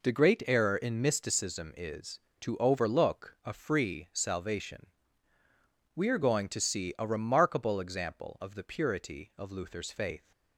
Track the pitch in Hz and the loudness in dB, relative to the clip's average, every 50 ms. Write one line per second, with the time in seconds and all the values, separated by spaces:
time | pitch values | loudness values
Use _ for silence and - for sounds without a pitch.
0 | - 131 120 135 147 180 226 - - - 127 120 107 101 101 - - 120 113 113 | 2 0 4 6 6 6 6 4 0 2 4 4 4 4 2 0 0 -2 -2 2
1 | 123 147 143 - - 107 - - 104 92 - - 82 78 - - 90 80 73 - | 2 2 0 0 -2 -2 -2 -2 -2 -4 -6 -8 -10 -10 -10 -8 -8 -8 -8 -8
2 | - - - - _ _ _ _ - 127 113 - 120 127 139 127 117 107 113 160 | -10 -12 -14 -16 _ _ _ _ -6 -4 0 2 4 4 4 4 2 2 4 4
3 | 160 104 78 _ - - - _ _ 113 107 - - - 151 151 127 98 82 76 | 4 4 2 _ -12 -20 -20 _ _ -12 -12 -10 -4 0 0 2 2 0 -4 -8
4 | 80 _ _ - - 104 92 90 90 107 107 98 - - - - - _ _ _ | -10 _ _ -4 -2 -2 -2 -2 -2 -2 -4 -4 -4 -8 -12 -14 -18 _ _ _
5 | _ _ _ _ _ _ _ _ _ _ _ _ _ _ _ _ _ _ _ 160 | _ _ _ _ _ _ _ _ _ _ _ _ _ _ _ _ _ _ _ -2
6 | 190 233 262 196 139 127 113 104 101 95 - 107 - - - 104 92 90 - - | 0 0 2 4 4 4 4 4 0 -2 -2 -2 -2 0 0 -2 -2 -4 -4 -4
7 | 110 107 113 110 110 113 127 147 180 - - 147 - 113 104 98 92 90 90 95 | -2 -2 0 0 0 4 6 6 4 4 2 -2 0 0 0 0 -2 -4 -4 -2
8 | 87 80 - _ - - - - - 98 101 101 90 - - - 160 131 101 87 | -2 -4 -4 _ -10 -10 -8 -10 -12 -10 -8 -10 -12 -10 -4 -2 -2 0 -2 -2
9 | - - - 71 78 _ _ - 101 98 98 95 87 - - 87 87 - - - | -6 -8 -12 -12 -12 _ _ -12 -10 -8 -6 -8 -8 -6 -8 -10 -10 -8 -4 -4
10 | 107 92 - - _ _ _ _ _ _ _ | -4 -4 -4 -8 _ _ _ _ _ _ _